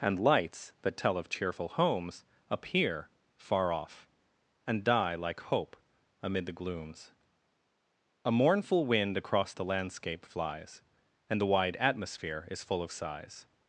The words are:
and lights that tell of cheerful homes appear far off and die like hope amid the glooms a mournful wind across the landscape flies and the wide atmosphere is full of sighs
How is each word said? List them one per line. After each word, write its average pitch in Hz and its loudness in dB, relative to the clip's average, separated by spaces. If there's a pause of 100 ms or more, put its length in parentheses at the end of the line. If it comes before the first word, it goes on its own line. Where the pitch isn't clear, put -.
and 98 2
lights 107 2
that 95 -2
tell 101 2
of 87 -4
cheerful 90 -4
homes 101 -2 (240)
appear 120 -2 (280)
far 95 2
off - -6 (600)
and 110 -2
die 104 4
like 85 -4
hope - -2 (460)
amid 95 -2
the 90 -6
glooms 82 -8 (1120)
a 123 2
mournful 170 4
wind 104 2
across 98 0
the 95 -6
landscape 92 -4
flies 80 -6 (480)
and 107 0
the 101 2
wide 92 4
atmosphere 90 -4
is 92 -8
full 90 -2
of 85 -6
sighs - -10 (220)